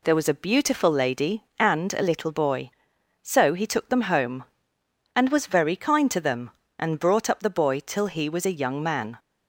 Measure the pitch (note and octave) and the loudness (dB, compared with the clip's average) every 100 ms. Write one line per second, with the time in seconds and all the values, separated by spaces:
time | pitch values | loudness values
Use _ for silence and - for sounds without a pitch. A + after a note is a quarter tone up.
0 | - D#3+ D#3 D3 F3 G3+ - B3+ F3+ D3 | 2 2 2 -2 2 2 2 2 2 2
1 | B2+ B2+ D3 G#3+ _ - A3 D#3 F#3 - | 0 0 -4 -4 _ 0 0 2 -2 -2
2 | F#3+ D#3 D#3+ D#3 D3 C3 C3 _ _ _ | -2 -2 -4 -2 -2 -2 -6 _ _ _
3 | _ _ - C4+ D#3 D3 G#3+ A3+ _ B3+ | _ _ 0 4 4 2 -2 -4 _ -2
4 | G3+ D#3+ B2 B2+ - _ _ _ _ _ | 2 0 0 -6 -14 _ _ _ _ _
5 | _ B3 B3+ D4 - F#3 D#3 F#3 - D4+ | _ 0 2 0 2 2 2 -2 0 2
6 | C#4 F3+ D3+ A#2+ A#2+ _ _ - D#3+ D#3 | 2 0 -2 -4 -8 _ _ -6 -4 0
7 | F3 G#3+ - - G#3+ F3+ D3 C#3 - G3+ | 2 2 0 -2 -2 0 0 0 -6 -4
8 | G#3 E3 D3+ E3+ F#3+ E3 C3 C#3 D#3+ C#3+ | -4 -2 -4 -2 -4 -4 -4 -4 -4 -4
9 | A2 A#2 _ _ | -6 -12 _ _